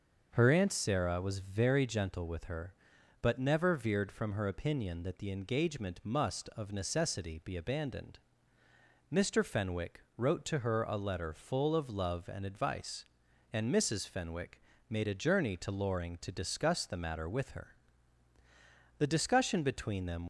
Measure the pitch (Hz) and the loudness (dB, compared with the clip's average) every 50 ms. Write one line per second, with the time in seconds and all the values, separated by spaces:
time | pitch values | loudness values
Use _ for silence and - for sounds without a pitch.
0 | _ _ _ _ _ _ - - 117 127 151 180 196 196 - - - 110 98 92 | _ _ _ _ _ _ 4 6 8 8 8 8 6 4 2 0 2 2 4 4
1 | 90 87 87 90 92 98 98 98 95 98 95 104 120 127 135 139 135 117 104 110 | 4 2 2 0 0 -2 -2 -2 -6 -4 2 4 4 6 6 4 4 2 2 0
2 | 98 92 - 90 87 82 82 80 - - 87 82 85 90 - _ _ - - - | 0 0 -2 -4 -4 -4 -4 -6 -6 -6 -6 -6 -6 -8 -14 _ _ -20 -20 -20
3 | - _ _ _ - 120 120 131 131 135 151 160 170 185 175 135 113 113 101 101 | -20 _ _ _ 0 0 2 2 2 2 2 4 4 2 2 2 2 2 2 2
4 | 101 98 - - 117 107 101 104 107 98 92 - - 151 151 139 110 90 85 85 | 2 -2 -2 -6 -4 -2 -2 0 0 -2 -2 -2 -2 -2 0 0 -2 -2 -4 -4
5 | 85 92 - - 104 101 95 98 98 - 123 135 165 175 143 - 104 92 87 - | -4 -6 -6 -6 -6 -4 -4 -4 -4 -2 0 0 0 0 -2 -4 -4 -6 -6 -6
6 | - 101 120 151 135 104 - - - - - - 107 98 101 101 92 - - 160 | -6 -2 0 0 0 0 -2 -6 -10 -10 -10 -10 -8 -6 -4 -4 -4 0 0 0
7 | 160 151 - - 87 85 80 80 _ - 92 87 82 - 131 156 151 135 - 87 | 0 0 -2 -4 -6 -6 -8 -8 _ -6 -6 -4 -2 -2 -2 -2 -2 -4 -6 -8
8 | 82 82 - - _ _ _ _ _ _ _ _ _ _ - - - _ _ _ | -10 -12 -18 -20 _ _ _ _ _ _ _ _ _ _ -20 -20 -20 _ _ _
9 | _ _ 143 185 202 - - 226 208 - - 113 98 92 87 87 85 - _ - | _ _ 2 2 2 4 2 2 2 2 0 0 0 0 0 -2 -4 -4 _ -18
10 | - _ _ - 117 139 170 - - - 165 143 110 120 113 110 113 - 110 104 | -20 _ _ 0 2 2 2 2 -2 -2 -2 0 2 2 2 2 2 0 -2 -2
11 | 101 101 92 87 85 78 78 - - - 131 131 143 156 160 160 147 127 104 98 | 0 -2 -2 -2 -2 -4 -6 -8 -6 -2 0 2 2 2 2 0 0 -2 -2 0
12 | 92 87 87 87 90 - 98 101 98 98 98 - 139 143 127 90 - - - - | 0 0 0 -2 -6 -8 -8 -6 -6 -6 -4 -4 -4 -4 -4 -6 -8 -10 -10 -12
13 | - - _ _ _ _ _ _ _ _ - 110 110 120 170 214 214 - 113 95 | -12 -18 _ _ _ _ _ _ _ _ -4 -2 0 2 2 2 2 2 -2 -4
14 | - - - 95 87 82 82 87 92 - - _ - - - _ _ _ 110 110 | -4 -6 -6 -6 -6 -4 -6 -6 -8 -8 -12 _ -20 -20 -20 _ _ _ -2 -2
15 | 107 104 101 95 - 151 190 202 156 110 92 - - - 98 98 101 98 95 90 | 0 0 -2 0 2 2 4 4 2 0 -2 -4 -4 -6 -2 0 0 0 0 0
16 | 85 85 85 - - - 92 - 90 - - - - 156 175 - - - 101 87 | -2 -4 -8 -8 -10 -10 -6 -6 -6 -6 -4 0 2 0 2 0 -2 -6 -4 -4
17 | 85 80 80 80 80 82 104 135 127 - - - - - - _ _ _ _ _ | -4 -4 -4 -4 -4 -2 -2 -4 -4 -4 -8 -14 -14 -14 -20 _ _ _ _ _
18 | _ _ _ _ _ _ _ - _ - - - - - - - - _ _ _ | _ _ _ _ _ _ _ -20 _ -20 -20 -20 -20 -20 -20 -20 -20 _ _ _
19 | - 139 160 156 - - 247 254 254 - - 180 147 135 117 - - 117 101 95 | 0 2 2 0 2 4 4 4 4 4 0 2 2 0 -2 -2 -4 -2 -2 -2
20 | 92 90 85 85 87 | -2 -2 -4 -4 -4